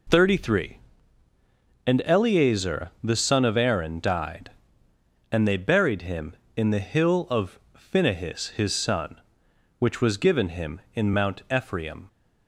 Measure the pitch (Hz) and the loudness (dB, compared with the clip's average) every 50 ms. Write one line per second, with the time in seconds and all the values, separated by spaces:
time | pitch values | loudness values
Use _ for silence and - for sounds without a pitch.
0 | _ - - 170 185 190 202 - - - 110 92 - - - - - - _ _ | _ 4 4 6 6 4 2 -2 0 0 0 0 0 -4 -12 -20 -20 -20 _ _
1 | _ _ _ _ _ _ _ _ _ _ _ _ _ _ _ _ _ 127 127 127 | _ _ _ _ _ _ _ _ _ _ _ _ _ _ _ _ _ 0 0 2
2 | - - 165 196 226 240 208 175 143 127 110 98 92 90 76 - 80 - _ _ | 2 2 2 2 4 2 4 4 4 4 2 2 0 -2 -4 -4 -6 -12 _ _
3 | - 110 113 - - - 139 135 127 117 101 117 120 127 113 92 80 80 80 82 | -4 -2 -2 -2 0 2 2 4 2 2 2 2 2 2 0 0 -2 -4 -8 -4
4 | - 98 90 85 78 78 80 - - - - _ _ _ _ _ _ _ _ _ | -2 -2 -2 -2 -4 -8 -10 -14 -18 -20 -20 _ _ _ _ _ _ _ _ _
5 | _ _ _ _ _ _ - 110 107 104 101 92 92 120 170 202 196 147 107 85 | _ _ _ _ _ _ 0 2 2 2 0 0 0 0 2 2 2 0 -2 -4
6 | 87 87 87 82 78 76 - _ _ _ _ - 110 107 107 101 98 - - 156 | -6 -8 -6 -6 -8 -10 -14 _ _ _ _ -2 0 0 0 0 -4 -2 -2 0
7 | 165 170 180 180 165 - 123 113 98 90 - - _ _ _ - - _ - 190 | 2 2 0 0 -2 -2 -2 -2 -2 -4 -10 -20 _ _ _ -20 -18 _ 0 2
8 | 180 127 95 82 87 80 - - - - - - 107 95 - - - - 104 85 | 2 2 0 -2 -6 -10 -8 -10 -12 -8 -4 -2 -2 -2 -2 -4 -2 -2 -2 -2
9 | 76 - - - _ _ _ _ _ _ _ _ _ _ _ _ 123 117 - - | -4 -8 -12 -20 _ _ _ _ _ _ _ _ _ _ _ _ -2 -2 0 2
10 | 123 117 101 98 - 190 180 135 101 87 82 90 82 76 76 87 _ _ _ 117 | 0 0 0 2 2 2 2 2 0 -2 -4 -6 -8 -8 -8 -12 _ _ _ -2
11 | 107 104 98 101 101 98 92 - - _ 131 131 - - - 87 80 78 76 - | 0 2 2 2 0 0 -4 -8 -8 _ -4 -4 -4 -4 -8 -8 -8 -8 -12 -14
12 | 90 - _ _ _ _ _ _ _ | -18 -20 _ _ _ _ _ _ _